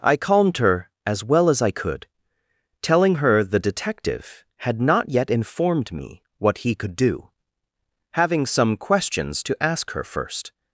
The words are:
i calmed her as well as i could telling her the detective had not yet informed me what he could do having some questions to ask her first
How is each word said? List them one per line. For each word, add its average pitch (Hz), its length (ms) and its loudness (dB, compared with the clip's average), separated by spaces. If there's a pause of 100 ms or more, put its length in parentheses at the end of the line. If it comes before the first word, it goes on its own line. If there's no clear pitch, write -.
i 143 160 4
calmed 202 400 2
her 92 320 0 (160)
as 104 180 -2
well 160 260 4
as 127 120 2
i 107 100 2
could - 340 -8 (760)
telling 180 340 4
her 117 280 4
the 95 160 0
detective - 840 -6 (140)
had 117 220 -4
not 156 280 2
yet 131 220 0
informed 139 640 -2
me 69 300 -12 (160)
what 104 200 0
he 120 160 -2
could 92 220 -6
do 117 340 0 (800)
having 165 340 0
some 113 300 2
questions 78 680 -2
to - 160 -2
ask 160 320 -2
her - 120 -6
first - 480 -8 (220)